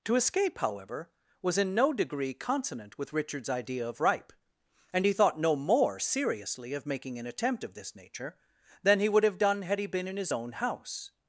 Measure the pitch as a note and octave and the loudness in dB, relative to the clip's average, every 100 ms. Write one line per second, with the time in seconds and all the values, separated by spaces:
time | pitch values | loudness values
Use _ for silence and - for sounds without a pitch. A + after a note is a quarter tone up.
0 | - B3 A#3+ F#4 G4 - A#2 G2+ G2 B2+ | 2 2 2 0 0 0 -2 -2 -8 -10
1 | E3+ _ _ _ F#3 F3 G3 G3 C#4+ B3 | -10 _ _ _ 0 0 0 4 2 2
2 | D3+ C#3+ C3+ B2+ - C#4 - B2+ G#2+ - | -2 0 -4 -4 -2 -2 -2 -8 -10 -8
3 | C#3+ D3+ D3+ C#3+ B2+ B2+ B2 B2+ A#2 A#2 | -4 -4 -4 -6 -4 -4 -4 -4 -4 2
4 | E3 F#3 - _ _ _ _ _ _ F#3 | 2 2 -6 _ _ _ _ _ _ 2
5 | G3+ G3 G3 D#3+ D#3+ D3 C#3+ B3+ E3+ F#2+ | 2 6 4 6 2 2 4 4 4 0
6 | - C4+ C4+ G#2+ G2+ - B2 C#3+ D3 C3+ | -4 -2 0 -2 -6 -10 -6 -6 -4 -4
7 | C3+ A#2+ A#2+ - A#3+ B3+ A2+ G2+ G2 G2 | -4 -8 -8 -2 -2 -2 -6 -8 -14 -16
8 | F#2 - C3+ _ _ _ _ - G3 G3+ | -16 -10 -10 _ _ _ _ 0 2 4
9 | G#3 G#3 G#3 F3+ G3+ G3+ F3+ G3+ G3 F#3 | 6 4 4 4 2 2 -2 -2 -2 -4
10 | F#3 G3 F#3 A#2+ A#2+ B2 B3 - - - | -4 -6 -4 -4 -4 -4 -4 -4 -10 -12
11 | - _ | -14 _